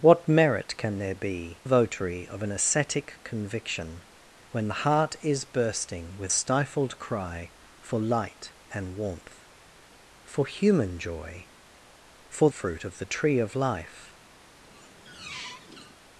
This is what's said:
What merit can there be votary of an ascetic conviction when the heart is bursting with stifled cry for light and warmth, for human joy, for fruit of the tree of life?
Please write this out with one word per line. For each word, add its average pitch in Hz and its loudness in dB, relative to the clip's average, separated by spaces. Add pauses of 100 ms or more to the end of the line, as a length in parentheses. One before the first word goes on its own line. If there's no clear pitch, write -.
What 165 10
merit 156 4
can 104 -2
there 98 -2
be 90 -6
votary 104 2
of 101 -8
an 104 -2
ascetic - 0
conviction 98 -6 (480)
when 110 0
the - -4
heart 151 4
is 143 0
bursting 95 -2
with 98 -4
stifled 135 0
cry 87 -6 (320)
for 113 -2
light 110 -2 (200)
and 92 -6
warmth, 98 -8 (760)
for - -2
human 127 2
joy, 82 -10 (800)
for 156 4
fruit 87 -4
of 95 -10
the 98 -6
tree 147 0
of 110 0
life? 127 -4 (2000)